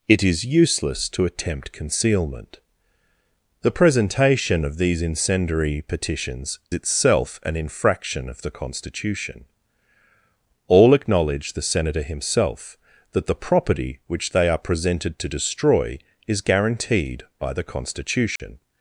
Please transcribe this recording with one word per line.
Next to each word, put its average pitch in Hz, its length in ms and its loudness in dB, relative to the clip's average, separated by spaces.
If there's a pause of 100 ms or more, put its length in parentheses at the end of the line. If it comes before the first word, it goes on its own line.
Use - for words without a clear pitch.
It 104 160 6
is 87 200 0
useless 127 680 0
to - 160 -2
attempt 78 460 -8
concealment. 76 880 -4 (1000)
The 120 100 2
presentation 131 960 4
of 73 120 -4
these 87 240 2
incendiary 80 880 0
petitions 69 720 -6 (120)
itself 82 720 0
an 82 120 -4
infraction 78 720 -2
of 58 140 -14
the 76 80 -6
Constitution. - 960 -8 (1200)
All 104 280 10
acknowledge 82 580 0
the 78 100 -8
Senator 80 400 -2
himself 76 720 -4 (360)
that - 140 -2
the 87 100 -2
property - 680 0
which - 240 -4
they 87 180 4
are 82 100 2
presented 85 640 -2
to 80 80 -6
destroy 71 720 0 (280)
is 104 140 -2
guaranteed 98 840 0 (160)
by 67 140 -4
the - 100 -4
Constitution. - 960 -6 (220)